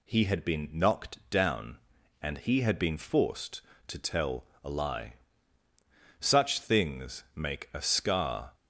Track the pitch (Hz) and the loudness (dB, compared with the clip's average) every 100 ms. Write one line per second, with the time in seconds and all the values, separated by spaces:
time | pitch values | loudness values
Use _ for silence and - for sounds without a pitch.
0 | _ 110 98 95 87 78 71 80 95 98 | _ 2 4 2 0 -2 -2 2 4 4
1 | - - _ 98 92 57 57 - _ _ | -6 -16 _ 2 2 0 -8 -14 _ _
2 | _ _ 73 73 - 131 117 87 85 78 | _ _ -8 -4 0 2 2 2 0 -2
3 | - 156 71 - - - _ - - - | 0 2 2 -2 -10 -14 _ -20 -14 -10
4 | - 87 73 64 - _ 73 71 73 58 | -4 -2 -2 -4 -10 _ -6 -4 -2 -4
5 | 57 58 _ _ _ _ _ _ _ _ | -8 -16 _ _ _ _ _ _ _ _
6 | - _ - 139 139 - - 110 82 65 | -20 _ 4 4 4 -2 2 2 2 -4
7 | 65 - - - 76 69 - - - - | -10 -12 -14 -6 -6 -6 -8 -8 -2 -2
8 | - 92 71 53 60 _ | 0 0 0 -4 -10 _